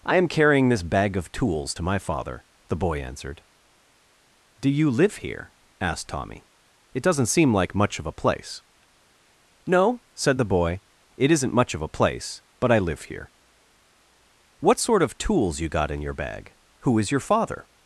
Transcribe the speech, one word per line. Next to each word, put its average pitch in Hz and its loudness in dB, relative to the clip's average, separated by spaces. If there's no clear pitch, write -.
"I 156 2
am 180 4
carrying 147 4
this 113 2
bag 98 0
of 92 -4
tools 76 -2
to 82 -6
my 95 -2
father," 64 -8
the 95 -2
boy 78 -2
answered. 67 -12
"Do 139 2
you 147 2
live 151 2
here?" - -10
asked 85 -6
Tommy. 58 -12
"It 131 -6
doesn't 147 2
seem 139 4
like 92 0
much 101 0
of 76 -12
a 78 -8
place." - -4
"No," 190 2
said 131 0
the 113 0
boy, 87 0
"it 135 2
isn't 135 2
much 120 2
of 80 -6
a 78 -6
place, - -2
but 123 2
I 113 6
live 85 -2
here." - -14
"What 202 2
sort 214 2
of 127 -2
tools 101 0
you 80 -4
got 76 -2
in 73 -6
your 71 -6
bag? 55 -10
Who 120 2
is 104 -2
your 139 0
father?" - -2